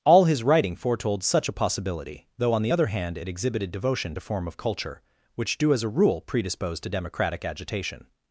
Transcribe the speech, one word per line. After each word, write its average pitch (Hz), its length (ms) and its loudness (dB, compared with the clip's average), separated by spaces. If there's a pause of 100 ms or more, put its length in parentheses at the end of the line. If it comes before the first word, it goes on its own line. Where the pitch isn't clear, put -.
All 175 220 8
his 147 180 2
writing 120 320 4
foretold 110 480 -2
such - 240 0
a 101 60 -4
possibility, 90 720 -4 (120)
though 120 140 2
on 110 100 2
the 113 100 2
other 165 160 2
hand 90 300 -4
it 80 100 -8
exhibited 98 440 -4
devotion 101 440 -4
to 90 80 -8
form 95 260 -4
of 80 100 -10
culture - 440 -6 (320)
which - 260 -6
do 151 120 2
as 120 120 2
a 113 60 -2
rule 113 320 2
predispose 92 580 -4
to - 100 -8
democratic 87 560 -4
agitation. - 640 -8 (240)